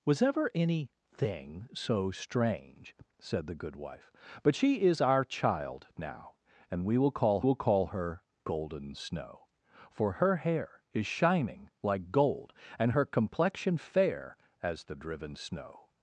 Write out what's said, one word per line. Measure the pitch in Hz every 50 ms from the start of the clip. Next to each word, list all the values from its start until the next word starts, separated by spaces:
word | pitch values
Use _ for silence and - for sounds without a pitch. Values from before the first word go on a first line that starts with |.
| _
"Was | 151 147 - 240
ever | 269 285 311 311 - -
any | 170 170 165 170 160 143 - _ _ _ _ _
thing | - 143 107 92 78 69 71 78 87 110 - -
so | - - - 117 101 95 95
strange?" | 92 - - _ - 123 117 117 98 71 67 67 65 73 - - _ _ - _ _ _
said | - - - 92 78
the | 73 85
good | 76 - 80 67
wife. | 73 73 71 - - - _ _ _ - - - -
"But | _ 143 143
she | - - 277 277 220
is | 196 180 170 -
our | 143 127 135 135 131
child | _ - - - - 92 78 71 67 64 67 - _ _
now, | - 80 73 65 - - - _ _ _ _ _ - - _
and | 90 87 90
we | 101 113
will | 127 135 143
call | - - 131 107 101 95
will | 90 135 139
call | _ - 120 104 98 92
her | 80 - 98 87 85 82 87 _ _ _ _ _
Golden | - 85 78 78 73 78 73 69 71 69
Snow, | - - - 85 78 65 55 - - _ _ _ _ _ _ _ - - -
for | _ - 110 101
her | 95 - 175 190 190
hair | 160 - 165 165 151 110 - - - _ _ _
is | 117 104
shining | - - - 170 165 185 175 131 87 - - - - _ _
like | - 101 98 98 87 87
gold, | 95 139 147 131 85 - - - _ - - - - -
and | 117 120
her | 120 147 135
complexion | - - 127 110 104 - - 160 190 - - - 190 175
fair | 156 - - - 190 190 165 95 69 65 65 - _ _ _ _ _
as | - 87 85 - -
the | - 80
driven | 71 73 80 80 73 78 73 71
snow." | - - - 90 76 67 - - - - _ _ _